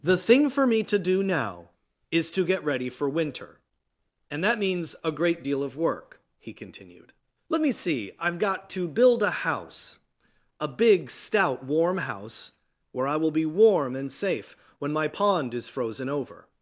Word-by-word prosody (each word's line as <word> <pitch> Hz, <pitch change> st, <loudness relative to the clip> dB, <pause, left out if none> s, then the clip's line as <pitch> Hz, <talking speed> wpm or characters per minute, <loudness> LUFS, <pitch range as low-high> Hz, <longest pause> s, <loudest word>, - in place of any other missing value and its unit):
"The 185 Hz, +4 st, +4 dB
thing 235 Hz, +11 st, +5 dB
for 275 Hz, +1 st, +2 dB
me 225 Hz, -3 st, +3 dB
to 205 Hz, -, +2 dB
do 185 Hz, 0 st, +1 dB
now 110 Hz, -, -3 dB, 0.4 s
is 165 Hz, 0 st, +1 dB
to 185 Hz, +2 st, +1 dB
get 185 Hz, +1 st, 0 dB
ready 130 Hz, -4 st, -2 dB
for 125 Hz, +3 st, -4 dB
winter, 150 Hz, -1 st, -4 dB, 0.7 s
and 145 Hz, +4 st, -4 dB
that 235 Hz, +4 st, +3 dB
means 185 Hz, -6 st, -2 dB
a 160 Hz, -, 0 dB
great 170 Hz, +2 st, -1 dB
deal 140 Hz, 0 st, -2 dB
of 140 Hz, -1 st, -5 dB
work," -, -, -4 dB, 0.2 s
he -, -, -13 dB
continued. -, -, -17 dB, 0.4 s
"Let 320 Hz, 0 st, 0 dB
me 295 Hz, -4 st, +2 dB
see, 140 Hz, -, -2 dB
I've 175 Hz, 0 st, -2 dB
got 195 Hz, -1 st, -2 dB
to 185 Hz, -2 st, -2 dB
build 235 Hz, +5 st, +4 dB
a 205 Hz, -, 0 dB
house, -, -, -4 dB, 0.6 s
a -, -, -4 dB
big, 215 Hz, -6 st, +3 dB
stout, 135 Hz, -11 st, +1 dB
warm 165 Hz, +6 st, +1 dB
house, 110 Hz, -, -4 dB, 0.4 s
where 130 Hz, +2 st, -2 dB
I 150 Hz, -, 0 dB
will 160 Hz, 0 st, +1 dB
be 160 Hz, +1 st, 0 dB
warm 160 Hz, -, +4 dB
and 135 Hz, 0 st, -5 dB
safe 190 Hz, +8 st, 0 dB, 0.2 s
when 145 Hz, +1 st, -4 dB
my 155 Hz, 0 st, 0 dB
pond 165 Hz, -9 st, 0 dB
is 120 Hz, -, -4 dB
frozen 130 Hz, +1 st, -5 dB
over. 140 Hz, -3 st, -6 dB
165 Hz, 180 wpm, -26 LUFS, 140-195 Hz, 0.7 s, thing